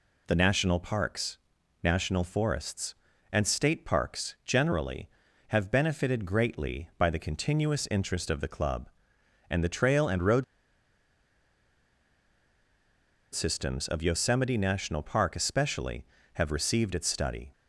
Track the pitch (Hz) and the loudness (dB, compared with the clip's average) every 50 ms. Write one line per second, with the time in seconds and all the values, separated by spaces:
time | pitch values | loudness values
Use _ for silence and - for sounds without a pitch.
0 | _ _ _ _ _ - 87 85 90 95 101 - - 92 87 87 - - 107 104 | _ _ _ _ _ 2 4 6 6 6 4 4 2 2 2 2 0 -2 -2 -2
1 | 85 - - - - - - _ _ _ _ _ _ _ _ _ - 85 85 90 | -2 -2 -4 -6 -8 -8 -8 _ _ _ _ _ _ _ _ _ 2 2 2 4
2 | - - 95 90 87 - - 107 110 110 69 67 - - - - - - - _ | 2 2 0 0 0 0 0 0 0 0 0 -2 -4 -10 -10 -8 -10 -10 -10 _
3 | _ _ _ _ _ _ - 104 104 - - - - 147 165 - - - 101 73 | _ _ _ _ _ _ 0 0 2 2 0 2 2 0 0 0 -2 0 0 0
4 | 62 - - - - - - _ _ - - 123 143 165 107 80 69 65 65 80 | 0 -2 -6 -10 -10 -10 -10 _ _ 0 2 2 2 2 0 0 -2 -4 -6 -8
5 | - - _ _ _ _ _ _ _ - - 107 95 101 - 131 151 165 143 - | -10 -14 _ _ _ _ _ _ _ 0 0 0 2 2 2 2 2 2 0 -2
6 | 147 127 131 117 101 85 92 110 117 117 - - 73 65 62 67 85 - _ _ | 0 0 0 -2 -2 0 2 2 2 2 0 -4 -4 -4 -4 -6 -10 -12 _ _
7 | 87 85 80 80 - - 78 - - - 147 156 151 151 147 143 - - - 98 | 2 2 2 0 -2 -4 -4 -2 0 0 2 2 2 2 0 -2 -2 0 0 0
8 | 95 - 92 87 - - 80 73 73 73 - - 82 69 64 60 64 - _ _ | 0 0 -2 -4 -2 -2 -2 -2 -2 -6 -2 -2 -2 -2 -2 -4 -6 -12 _ _
9 | _ _ _ _ _ _ _ _ _ _ 82 85 82 87 - - 123 127 143 147 | _ _ _ _ _ _ _ _ _ _ 0 0 0 0 0 2 2 4 4 4
10 | 151 92 92 90 87 98 117 131 131 _ _ _ _ _ _ _ _ _ _ _ | 2 2 0 2 2 4 4 2 2 _ _ _ _ _ _ _ _ _ _ _
11 | _ _ _ _ _ _ _ _ _ _ _ _ _ _ _ _ _ _ _ _ | _ _ _ _ _ _ _ _ _ _ _ _ _ _ _ _ _ _ _ _
12 | _ _ _ _ _ _ _ _ _ _ _ _ _ _ _ _ _ _ _ _ | _ _ _ _ _ _ _ _ _ _ _ _ _ _ _ _ _ _ _ _
13 | _ _ _ _ _ _ - - - 82 - - - 69 65 - - - - 78 | _ _ _ _ _ _ -6 -4 -2 -2 -2 -2 -2 -4 -2 -4 -2 -4 -4 0
14 | 82 87 85 - - - 123 131 131 127 127 107 95 95 95 95 - - 90 76 | 0 0 0 2 2 2 2 2 2 0 0 0 0 0 0 -2 -4 -4 -6 -6
15 | - - - 113 98 85 - 82 - - - 135 147 143 - - 64 64 58 62 | -6 -2 0 0 0 0 0 -4 -4 -2 0 0 -2 0 -2 -4 -4 -4 -6 -8
16 | - _ _ _ _ _ _ - 85 76 76 71 - - - 117 113 101 95 85 | -12 _ _ _ _ _ _ -2 -2 0 0 -2 0 0 0 0 0 0 -2 -4
17 | - - - - 78 65 60 58 62 65 _ _ _ | -2 -4 -2 -2 -2 -4 -4 -6 -12 -14 _ _ _